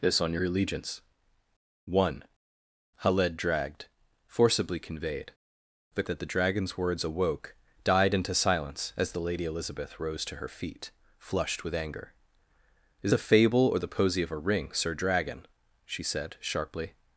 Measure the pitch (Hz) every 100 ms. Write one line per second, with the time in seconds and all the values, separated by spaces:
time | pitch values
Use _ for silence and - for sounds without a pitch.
0 | 90 - 82 82 90 92 95 78 - -
1 | _ _ _ _ _ _ _ _ - 92
2 | 90 69 - _ _ _ _ _ _ _
3 | 95 95 87 80 87 80 71 76 - _
4 | _ _ _ - 117 - 85 87 - 78
5 | 78 69 - _ _ _ _ _ _ -
6 | 92 87 80 92 92 101 95 - 90 87
7 | 80 80 90 73 - - _ _ - 92
8 | 98 95 87 - 98 87 73 73 - -
9 | 92 87 85 87 82 80 82 71 71 -
10 | 80 78 - 73 73 - 80 - - _
11 | _ _ - 95 80 - 82 80 80 -
12 | - _ _ _ _ _ _ _ _ _
13 | 101 117 - 110 113 120 127 95 82 -
14 | 95 90 82 78 80 104 73 - 85 78
15 | 92 92 71 64 - _ _ _ - -
16 | - 78 73 - - 85 73 82 80 _
17 | _